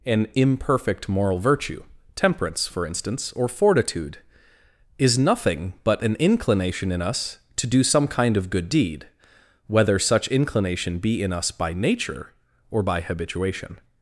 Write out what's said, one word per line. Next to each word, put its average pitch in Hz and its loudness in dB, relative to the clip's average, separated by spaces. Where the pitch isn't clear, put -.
An 110 2
imperfect 131 0
moral 95 2
virtue, 123 -2
temperance 98 -2
for 87 -4
instance, 101 -8
or 123 0
fortitude, 120 0
is 127 4
nothing 98 0
but 107 2
an 110 0
inclination 98 2
in 87 -2
us - -6
to - -4
do 127 4
some 147 2
kind 120 2
of 92 -2
good 90 -2
deed, 95 0
whether 107 4
such - 2
inclination 95 0
be 110 0
in 95 -2
us 87 -4
by 85 -4
nature 95 -4
or 107 0
by 87 0
habituation. 87 -4